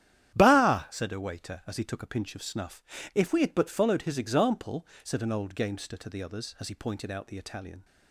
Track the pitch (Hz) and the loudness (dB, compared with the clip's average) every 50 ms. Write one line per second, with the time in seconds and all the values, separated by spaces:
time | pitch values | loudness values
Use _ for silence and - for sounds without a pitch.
0 | _ _ _ _ _ _ _ - 190 247 285 277 254 196 127 98 - - - - | _ _ _ _ _ _ _ 8 10 10 10 10 8 6 4 2 -2 -8 -6 -6
1 | 117 98 98 98 98 98 87 85 - - 90 85 - - 98 - 110 - - - | -4 -4 -4 -4 -4 -6 -8 -8 -10 -12 -12 -10 -10 -8 -6 -6 -4 -4 -6 -8
2 | - - - 123 101 - - - - - - 110 92 - - - _ _ - - | -8 -4 -4 -4 -4 -4 -8 -12 -12 -8 -6 -6 -6 -6 -10 -20 _ _ -16 -14
3 | - - _ 208 185 - - 339 302 - - 175 165 - - - 208 233 202 156 | -14 -2 _ 0 2 2 4 2 2 2 2 0 0 0 2 2 2 2 2 0
4 | - 165 143 135 110 104 117 160 214 254 226 - - 107 110 165 - _ - - | -2 -4 -4 -4 -4 0 2 2 4 2 0 -2 -4 -8 -8 -8 -10 _ -20 -18
5 | - - - 120 113 113 110 107 101 95 92 - 113 101 101 95 - - - - | -8 -6 -4 -4 -2 -2 -2 -2 -4 -6 -4 -4 -2 -2 -4 -6 -8 -12 -12 -12
6 | - 107 - 98 95 82 95 107 117 - - - 95 - 101 _ - 120 104 98 | -12 -10 -8 -8 -8 -8 -8 -10 -10 -10 -12 -12 -12 -12 -12 _ -6 -6 -6 -6
7 | - 101 98 98 - - 101 95 - - - 104 98 104 85 92 95 _ _ _ | -8 -8 -8 -10 -10 -10 -12 -12 -12 -12 -12 -12 -12 -12 -16 -18 -20 _ _ _
8 | _ _ | _ _